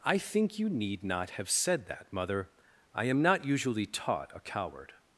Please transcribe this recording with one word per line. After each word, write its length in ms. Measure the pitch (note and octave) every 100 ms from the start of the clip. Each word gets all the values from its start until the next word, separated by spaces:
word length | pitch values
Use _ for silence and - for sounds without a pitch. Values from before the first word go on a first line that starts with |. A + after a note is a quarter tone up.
"I 140 | C#3 F#3+
think 400 | - G#3 G#3+ -
you 120 | G#3+
need 340 | C#3+ G#2 G2
not 280 | F#2+ F2+ F2+
have 180 | - F#2+
said 380 | - - E3+ G2
that, 240 | - -
mother; 400 | F#2+ F#2 G2 F#2 _ _ _ _
I 120 | -
am 160 | A#2+ C3+
not 240 | E3 F#3+
usually 400 | C#3 C#3 C3 G#2+
taught 480 | G2 - - F2 C2+
a 60 | F2
coward." 520 | - G#2 F2 C#2 C#2 - _